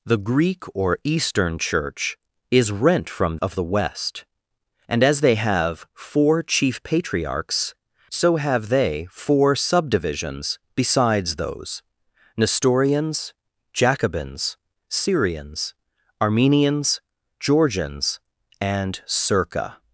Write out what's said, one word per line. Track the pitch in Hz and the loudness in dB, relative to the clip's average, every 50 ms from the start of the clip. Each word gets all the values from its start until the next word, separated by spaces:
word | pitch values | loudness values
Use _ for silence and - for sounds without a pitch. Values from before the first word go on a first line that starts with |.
| _ | _
The | 107 117 | 0 0
Greek | 104 95 104 127 143 165 185 190 _ - - _ | 0 0 0 0 2 2 0 -2 _ -12 -10 _
or | 98 95 92 87 - _ | -2 0 0 0 0 _
Eastern | 147 160 165 - - - 107 92 85 82 82 | -2 -2 -2 -2 -2 0 0 0 0 -2 -4
Church | - - - 80 73 71 - - - - - _ _ _ _ _ _ _ | -4 -2 -2 -2 -2 -4 -8 -6 -8 -8 -8 _ _ _ _ _ _ _
is | 123 127 123 104 | 2 2 2 2
rent | 104 98 120 165 185 139 85 | -2 0 2 2 2 2 -2
from | - - - 98 82 82 78 | -6 -4 -2 -2 -2 0 -2
of | 92 95 - | -4 -4 -2
the | 95 87 | -4 -4
West, | 85 95 104 92 - - - - - _ - - _ _ _ _ _ _ _ _ _ _ _ _ - | -2 -2 -2 -2 -2 -6 -8 -10 -10 _ -12 -20 _ _ _ _ _ _ _ _ _ _ _ _ -4
and | 117 117 | 2 4
as | 123 139 151 143 | 4 4 4 4
they | 151 135 113 | 4 4 4
have | 104 110 113 98 90 82 85 82 - - _ _ | 4 2 0 2 2 0 -2 -4 -8 -16 _ _
four | - - - - 147 147 147 160 165 160 | -20 -20 -2 0 2 4 4 2 0 0
chief | - - - 143 135 120 - _ | -2 -2 0 0 0 0 -4 _
patriarchs, | - 156 165 180 - - 87 80 69 64 76 - - - - - - - _ _ _ _ _ _ _ | -2 -2 -2 -2 -2 -4 -4 -4 -2 -4 -6 -4 -4 -6 -6 -6 -6 -10 _ _ _ _ _ _ _
so | - - - 175 170 | -4 2 2 2 2
have | 156 147 147 131 117 107 | 2 0 0 0 -2 0
they | 101 123 135 127 87 76 76 85 90 | 0 2 2 2 0 -2 -4 -8 -10
four | _ - - - 147 139 139 139 139 | _ -10 0 2 4 4 6 4 4
subdivisions, | - - - 180 180 165 135 - 92 76 82 73 - 85 76 69 69 71 - - _ _ _ _ | 2 0 2 0 0 2 2 0 0 0 -2 -4 -4 -6 -6 -6 -6 -6 -8 -8 _ _ _ _
besides | - 123 - - 139 123 113 110 104 92 87 - | -2 -2 0 2 2 4 4 2 0 0 -2 -4
those | - 78 - - - - - - - _ _ _ _ _ _ _ _ _ _ _ | -4 -6 -6 -6 -10 -12 -12 -14 -14 _ _ _ _ _ _ _ _ _ _ _
Nestorians, | - 113 - - - - 131 123 127 135 139 143 147 156 156 151 - - - _ _ _ _ _ _ _ _ _ | 0 0 0 0 2 2 4 4 4 4 2 2 0 0 -2 -4 -6 -10 -12 _ _ _ _ _ _ _ _ _
Jacobins, | - 123 123 135 - - 98 80 82 71 67 67 - - - - _ _ _ _ _ _ _ | 2 2 2 4 2 -2 -2 -2 -4 -8 -8 -10 -8 -8 -10 -10 _ _ _ _ _ _ _
Syrians, | - - - 202 190 160 110 90 82 76 71 76 76 - - - _ _ _ _ _ _ _ _ _ _ | -6 -4 -2 0 0 2 0 0 -2 -6 -10 -12 -10 -10 -10 -10 _ _ _ _ _ _ _ _ _ _
Armenians, | 110 107 107 113 127 139 143 147 143 143 147 147 143 - - - _ _ _ _ _ _ _ _ | 0 2 4 4 4 6 6 4 4 2 0 0 -2 -4 -4 -6 _ _ _ _ _ _ _ _
Georgians, | - 139 143 156 160 139 101 95 80 71 71 71 - - - - _ _ _ _ _ _ _ _ | 0 2 4 4 4 2 2 -2 -4 -4 -6 -6 -6 -6 -6 -8 _ _ _ _ _ _ _ _
and | 98 98 101 98 95 95 92 - - | -4 -2 -2 -2 -2 -4 -6 -8 -10
circa. | - - - - - 104 95 87 _ - 87 53 - - _ _ _ | -8 -6 -6 -2 0 0 0 0 _ -4 -6 -6 -6 -12 _ _ _